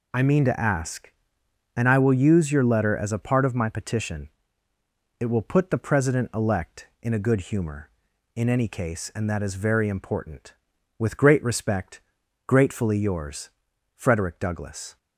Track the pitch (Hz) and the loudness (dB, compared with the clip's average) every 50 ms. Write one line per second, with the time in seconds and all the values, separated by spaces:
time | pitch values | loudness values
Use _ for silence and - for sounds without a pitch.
0 | _ _ - 123 131 139 147 151 143 123 - - 113 110 98 85 80 - - - | _ _ -2 0 2 4 4 4 4 2 0 0 0 0 0 -2 -4 -8 -12 -16
1 | - _ _ _ _ _ _ _ _ _ _ _ _ _ _ 120 120 127 131 135 | -18 _ _ _ _ _ _ _ _ _ _ _ _ _ _ 0 2 4 4 6
2 | 135 135 131 127 135 151 165 175 160 139 147 143 127 120 117 110 107 104 104 - | 4 4 4 4 6 6 6 6 4 2 0 2 2 4 2 2 2 2 0 0
3 | - 101 110 101 _ - 135 131 131 135 120 127 113 110 - 107 - - - 110 | -2 -4 -4 -6 _ 0 0 2 2 0 0 -2 -4 -2 -4 -8 -8 -4 -4 -4
4 | - - 85 73 71 76 _ _ _ _ _ _ _ _ _ _ _ _ _ _ | -4 -4 -10 -10 -12 -14 _ _ _ _ _ _ _ _ _ _ _ _ _ _
5 | _ _ _ _ 123 117 117 113 98 _ - 185 185 _ - 127 - - 156 139 | _ _ _ _ -4 -2 0 -2 -2 _ 0 0 2 _ -4 -6 -2 0 0 0
6 | 127 135 127 127 117 - - 110 110 110 107 87 82 _ _ - - _ _ _ | 2 0 0 -2 -2 -2 -4 -2 0 0 0 -2 -2 _ _ -20 -20 _ _ _
7 | - 117 113 107 101 120 117 98 90 - 113 101 87 78 73 71 73 _ _ _ | -6 -4 -4 -2 0 0 0 0 -2 -4 -4 -4 -4 -6 -8 -12 -16 _ _ _
8 | _ _ _ _ _ _ _ 117 117 120 123 123 120 101 - - 90 82 85 - | _ _ _ _ _ _ _ -4 -2 0 0 0 -2 -4 -6 -8 -8 -8 -8 -10
9 | - - _ 107 110 107 107 104 104 98 95 95 101 110 110 113 107 104 101 92 | -12 -12 _ -6 -4 -2 -2 -2 -4 -4 -6 -2 0 0 2 2 0 0 -2 -6
10 | - - 110 87 - - 76 65 _ - _ _ _ _ _ _ _ _ _ _ | -4 -6 -6 -6 -6 -10 -16 -18 _ -20 _ _ _ _ _ _ _ _ _ _
11 | 113 107 - - - 143 - - - 120 110 - - - 104 92 - _ - - | -4 -4 -2 4 4 4 4 4 2 -4 -4 -4 -2 -2 -2 -2 -4 _ -20 -20
12 | _ _ _ _ _ _ _ _ _ - 127 131 139 131 - - 123 110 104 104 | _ _ _ _ _ _ _ _ _ 2 4 4 4 4 0 -2 -2 0 0 0
13 | 104 104 92 82 73 76 76 - - - _ _ _ _ _ _ _ _ _ _ | 0 -2 -2 -4 -6 -10 -12 -14 -16 -18 _ _ _ _ _ _ _ _ _ _
14 | - 135 120 107 98 87 - _ - 90 85 71 71 69 - - - - - _ | 2 2 2 2 0 -4 -4 _ -6 -6 -6 -6 -10 -14 -14 -16 -16 -18 -20 _
15 | _ _ _ | _ _ _